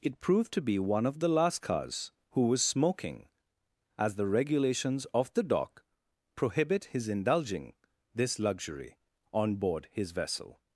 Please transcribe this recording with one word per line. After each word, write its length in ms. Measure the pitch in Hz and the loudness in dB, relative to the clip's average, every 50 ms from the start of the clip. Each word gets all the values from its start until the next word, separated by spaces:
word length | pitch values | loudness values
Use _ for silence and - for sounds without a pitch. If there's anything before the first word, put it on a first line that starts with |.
It 180 | - 135 117 _ | -2 -4 -4 _
proved 320 | - - 185 214 233 - - | 2 4 4 4 4 2 -2
to 80 | 196 | -2
be 180 | 143 117 101 95 | 0 2 2 2
one 260 | 95 98 104 104 113 | 2 2 2 2 2
of 140 | 135 143 156 | 0 0 0
the 80 | 165 | 0
Lascars 840 | 170 160 156 165 175 - - - - 90 76 65 64 - - - - _ _ _ _ | 2 4 4 2 2 0 -2 -2 -2 -2 -2 -2 -4 -8 -10 -10 -12 _ _ _ _
who 160 | - 135 120 | 2 2 4
was 160 | 117 127 127 - | 4 4 2 2
smoking, 640 | - - 131 147 175 185 - - 85 65 52 - _ _ _ _ _ _ _ _ _ _ _ _ _ _ - | 0 2 2 2 2 2 -2 -8 -8 -10 -10 -16 _ _ _ _ _ _ _ _ _ _ _ _ _ _ -2
as 160 | 107 107 98 | -2 -2 0
the 100 | 101 101 | -2 0
regulations 800 | 98 98 117 139 147 151 147 135 131 127 - - 135 131 135 131 - - | 2 2 2 2 2 0 2 2 2 0 0 0 -2 -2 -2 -6 0 0
of 180 | 117 131 - _ | 0 0 2 _
the 100 | 240 214 | -2 0
dock 400 | 139 110 78 65 - _ - _ _ _ _ _ _ _ _ _ _ _ | 2 0 0 0 -4 _ -20 _ _ _ _ _ _ _ _ _ _ _
prohibit 500 | - 139 117 - 156 151 151 190 202 - | -2 -2 0 2 0 0 0 0 -2 -2
his 220 | - - 131 117 | -4 -6 -4 -2
indulging 680 | 110 104 101 95 120 147 170 151 110 95 78 67 58 _ _ _ _ _ _ _ _ _ | -2 -2 0 2 2 2 2 0 -4 -6 -6 -6 -10 _ _ _ _ _ _ _ _ _
this 240 | 110 123 123 - - | -2 -2 -2 -2 0
luxury 580 | 104 104 98 92 - - 76 69 64 62 - _ _ _ _ _ _ _ | 0 0 0 -2 -6 -10 -8 -10 -10 -14 -16 _ _ _ _ _ _ _
on 260 | - 107 107 107 101 | -2 0 0 0 0
board 300 | 98 98 92 82 80 - - | 0 0 0 0 -2 -6 -8
his 200 | _ 113 101 85 | _ -6 -6 -4
vessel. 500 | 85 90 82 - - - - - - _ _ _ _ | -4 -4 -4 -4 -6 -8 -8 -14 -18 _ _ _ _